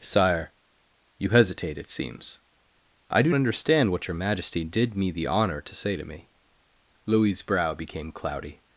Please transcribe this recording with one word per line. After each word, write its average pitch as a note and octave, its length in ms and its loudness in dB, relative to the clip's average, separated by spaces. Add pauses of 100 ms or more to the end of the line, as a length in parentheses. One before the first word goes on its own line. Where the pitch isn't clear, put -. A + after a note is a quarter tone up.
"Sire!" F2+ 500 2 (640)
"You F#2+ 120 -2
hesitate, F2+ 480 4
it - 120 -12
seems." - 500 -4 (680)
"I - 120 4
do D#3 140 4
understand C3+ 560 2
what F2+ 160 -2
your E2+ 80 -4
majesty F2+ 500 -2
did A2 300 -2
me F#2+ 160 0
the E2 160 -4
honor E2+ 340 0
to - 140 -14
say G2+ 220 -4
to D2 80 -8
me." D2 240 -14 (760)
Louis's G#2+ 380 2
brow E2+ 320 0
became D#2+ 360 -10
cloudy. D2 520 -10 (140)